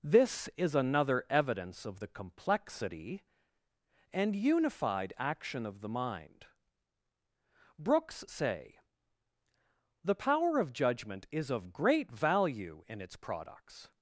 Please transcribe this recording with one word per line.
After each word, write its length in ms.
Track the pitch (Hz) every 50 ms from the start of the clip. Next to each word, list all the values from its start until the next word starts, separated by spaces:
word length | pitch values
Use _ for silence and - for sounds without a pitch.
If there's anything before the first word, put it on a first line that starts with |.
| -
This 460 | 147 165 233 262 - - - - - _
is 160 | - 180 165 143
another 520 | 143 127 127 139 147 147 135 127 123 - _
evidence 560 | 131 151 147 131 113 95 90 92 90 - -
of 140 | 113 98
the 100 | 95 104
complexity 1160 | - _ - 101 90 _ - - - 202 208 _ - - - 113 92 85 80 80 107 180 196 _ _ _ _ _ _ _ _ _ _ _ _ _ _ _ _ _ _ -
and 220 | 185 196 214 202
unified 800 | 196 214 277 320 330 320 285 - - 147 113 98 95 95 95 -
action 480 | - 127 143 156 _ - - - 131 113
of 160 | 107 98 101
the 80 | 104 107
mind." 580 | 113 123 123 123 107 85 78 - - _ - - _ _ _ _ _ _ _ _ _ _ _ _ _ _ _ _ _ _ _ _ _ _ _ _ _
Brooks 460 | - 151 190 294 320 320 - - - -
say: 520 | - - - 160 123 95 78 65 - - _ _ _ _ _ _ _ _ _ _ _ _ _ _ _ _ _ _ _ _ _ _ _ _ _ -
"The 120 | 175 202
power 440 | - - 269 294 311 339 349 311 285
of 120 | 190 135
judgment 540 | 120 - 139 123 123 117 - 107 98 95 - -
is 180 | - 156 151 131
of 240 | 131 110 90 90 -
great 380 | - 156 233 302 320 262 -
value 720 | 120 104 156 156 175 202 196 165 127 107 95 85 78 78 -
in 140 | - 113 104
its 140 | 92 - -
products. 760 | - - - 98 82 80 78 - - _ - - - - - _ _